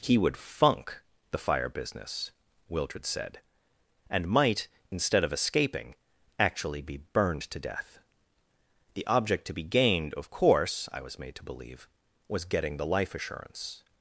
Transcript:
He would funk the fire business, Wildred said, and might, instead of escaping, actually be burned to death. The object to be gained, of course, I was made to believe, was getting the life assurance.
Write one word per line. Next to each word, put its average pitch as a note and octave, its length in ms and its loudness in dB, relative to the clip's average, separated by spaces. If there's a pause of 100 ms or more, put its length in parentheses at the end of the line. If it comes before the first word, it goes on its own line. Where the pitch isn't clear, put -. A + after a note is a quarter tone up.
He B2 160 6
would D#2+ 180 4
funk - 640 2 (320)
the - 60 -2
fire B1+ 320 0
business, - 640 -8 (360)
Wildred D#2 380 -6
said, - 340 -6 (680)
and F2 180 -2
might, A#2 400 2 (240)
instead F#2 340 2
of D2 80 -2
escaping, C#2+ 640 -2 (440)
actually D2+ 420 0
be C#2+ 220 -10 (100)
burned F2 300 2
to - 180 -10
death. - 400 -10 (960)
The - 140 -6
object G#2+ 400 2
to F2+ 60 -8
be E2 100 -6
gained, F2+ 500 2
of - 180 -8
course, F#2 640 4
I C2 80 -6
was C2 180 -12
made C#2 180 -12
to - 60 -14
believe, B1+ 440 -12 (420)
was F#2 160 -2
getting D2+ 320 -2
the D2 80 -2
life F2+ 300 0
assurance. - 680 -10 (180)